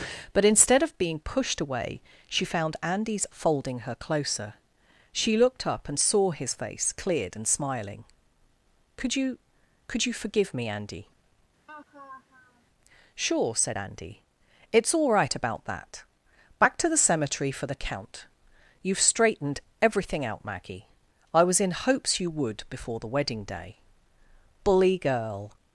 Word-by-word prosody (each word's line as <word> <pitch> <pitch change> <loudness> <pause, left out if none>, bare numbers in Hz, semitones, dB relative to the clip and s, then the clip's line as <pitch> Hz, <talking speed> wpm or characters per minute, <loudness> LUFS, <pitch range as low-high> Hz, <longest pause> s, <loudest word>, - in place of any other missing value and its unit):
But 200 +1 +4
instead 230 +6 +8
of 325 -1 -3
being 165 -4 -2
pushed 265 - -3
away, - - -6 0.3
she 190 - 0
found 160 -3 -2
Andy's 200 +4 -2
folding 135 -7 -2
her 120 +1 -8
closer. 130 -8 -4 0.6
She 220 -1 +1
looked 250 +3 +3
up - - -4
and 145 -1 -6
saw 195 +3 +4
his 145 -6 -4
face - - -3
cleared 90 - -3
and 110 +1 -11
smiling. 115 -7 -1 0.9
"Could 255 -1 -2
you, 265 -2 -2 0.5
could 245 0 0
you 245 - -2
forgive 205 -5 -2
me, 120 -3 -5
Andy?" 105 0 -9 2.1
"Sure," 335 - -1
said - - +2
Andy. - - -11 0.5
"It's 230 +7 +5
all 310 -6 +2
right 200 -3 +3
about - - -5
that. - - -10 0.6
Back - - +5
to 345 - +1
the 320 - 0
cemetery 150 - +3
for 145 +2 -7
the 140 - -6
Count. - - -10 0.6
You've 190 0 -1
straightened 190 - +4 0.2
everything 200 -8 +1
out, - - -8
Maggie. 100 -1 -11 0.5
I 165 +1 +8
was 180 0 +5
in 195 -3 +1
hopes 260 +9 +1
you 180 -2 -3
would 135 -10 -5
before 125 -3 -9
the 115 -1 -12
wedding 135 -6 -2
day. - - -12 0.9
Bully 185 -1 +5
girl!" 110 - -4
165 Hz, 140 wpm, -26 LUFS, 130-215 Hz, 2.1 s, instead